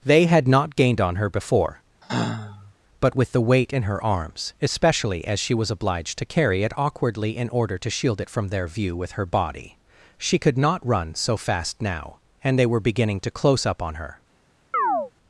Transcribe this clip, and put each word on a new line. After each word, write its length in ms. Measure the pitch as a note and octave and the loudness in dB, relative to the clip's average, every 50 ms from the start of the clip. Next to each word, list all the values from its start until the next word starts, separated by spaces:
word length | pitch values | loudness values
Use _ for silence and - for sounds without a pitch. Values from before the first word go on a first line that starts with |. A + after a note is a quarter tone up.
| _ | _
They 220 | C3 C#3+ D#3+ F3 | 6 6 6 6
had 220 | E3 E3+ D#3+ B2+ | 6 4 4 6
not 280 | B2+ C3 C3+ D3+ D3+ - | 6 4 4 4 0 2
gained 240 | - C3 B2 A#2 G#2 | 2 4 4 4 2
on 180 | G2+ F2 F2 | 2 0 0
her 120 | F#2 G#2 G2+ | -2 -2 -2
before; 540 | - G2+ - - - G#2 E2 - - - _ _ _ _ - - B2 A#2+ A2+ A2+ A2+ A2 G#2+ G#2 G2+ - - - _ _ _ _ _ _ | -2 -4 -2 2 2 2 2 0 -4 -12 _ _ _ _ -10 -4 -2 -2 -2 -2 -4 -8 -10 -14 -18 -20 -20 -20 _ _ _ _ _ _
but 160 | - C3 - | 0 0 2
with 160 | B2+ B2 - | 2 0 2
the 100 | - C3 | 2 2
weight 320 | A2+ A2+ B2+ C3 B2 - | 4 4 4 4 2 0
in 100 | C#3 C3+ | -2 -2
her 200 | G#2 G2 G2+ - | -2 -2 -4 -2
arms, 520 | - A2 G2+ F2 D#2 D2+ - - - - - _ | 0 0 0 0 -2 -6 -10 -12 -12 -12 -6 _
especially 640 | D#3 C#3 - - - E3 D#3 - - A2 F#2 E2 - | -4 -4 0 2 2 2 2 2 -2 -2 -4 -4 -2
as 140 | - G#2 G2 | -4 -4 -4
she 160 | - - B2+ | 0 -2 0
was 160 | A2+ A2 F#2+ | 0 0 -2
obliged 480 | A2 - G#2+ G2 F2+ E2+ D#2+ - - - | -4 -2 -2 -2 -2 -2 -6 -8 -8 -8
to 60 | - | -10
carry 400 | _ - E3+ D3+ A2+ F#2 F#2+ G#2 | _ 0 2 2 2 2 2 0
it 120 | A2 - | -2 -2
awkwardly 600 | - C#3+ D3+ - - D3 B2 G2 G#2+ G#2+ A2 A#2 | -2 -2 -2 -2 -2 -2 -2 -2 -2 -4 -4 -2
in 120 | A#2+ B2 A#2 | -4 -6 -2
order 280 | A#2 A#2+ A#2 G2 G2 | 0 0 0 0 -4
to 140 | F2+ - A2+ | -6 -6 -6
shield 280 | - - - C3+ G#2+ G2 | -4 -2 0 -2 0 -2
it 100 | G2+ - | -6 -4
from 180 | - B2 G#2 | -4 -4 -4
their 200 | F#2 G#2 G2 F2+ | -2 -2 -4 -4
view 280 | E2 D#2 A2 G#2 F#2 E2+ | -4 -4 -4 -4 -2 -2
with 140 | F2 F2+ E2+ | -4 -6 -6
her 160 | - - G2+ | -4 -6 -4
body, 500 | F2 G#2 G2+ F2 D#2 C#2 - B1 - _ _ _ _ _ _ - _ _ | 0 0 0 0 0 -6 -12 -16 -18 _ _ _ _ _ _ -20 _ _
she 220 | _ - - - E3 | _ -2 -2 0 2
could 180 | - D#3 B2 | 2 2 2
not 280 | B2+ C#3 D3+ F3+ E3+ - | 4 2 2 0 -2 -2
run 280 | A#2 A#2 F#2+ E2 D#2+ - | 0 0 0 0 -4 -6
so 240 | - - - A2+ | -4 -2 -2 -2
fast 420 | G2 - - E2+ E2+ E2 - - _ | -2 -2 -2 -2 -2 -4 -6 -6 _
now, 380 | A2 G2+ F2 D#2 C#2+ C#2 - _ _ _ _ _ - | -4 -4 -4 -6 -8 -14 -18 _ _ _ _ _ -2
and 140 | C3+ C3 | 0 2
they 80 | B2+ B2+ | 4 2
were 140 | A#2 A#2+ A2+ | 2 2 2
beginning 400 | F#2+ A#2 G#2 B2 A#2 G#2+ G2+ F#2+ | 0 0 2 2 0 0 0 -2
to 120 | - - | -4 -6
close 360 | _ - - D3 C3+ A#2 - | _ 2 2 2 4 4 0
up 160 | A2 F#2 - F2+ | -2 -4 -4 -6
on 120 | D#2+ D#2 | -8 -8
her. 240 | D#2 D#2 C#2 - _ _ _ _ _ _ _ _ _ _ _ - C6+ C6+ A5+ G5 E5+ C#5+ B4 _ _ _ | -10 -12 -12 -14 _ _ _ _ _ _ _ _ _ _ _ -4 -2 0 0 0 -2 -4 -6 _ _ _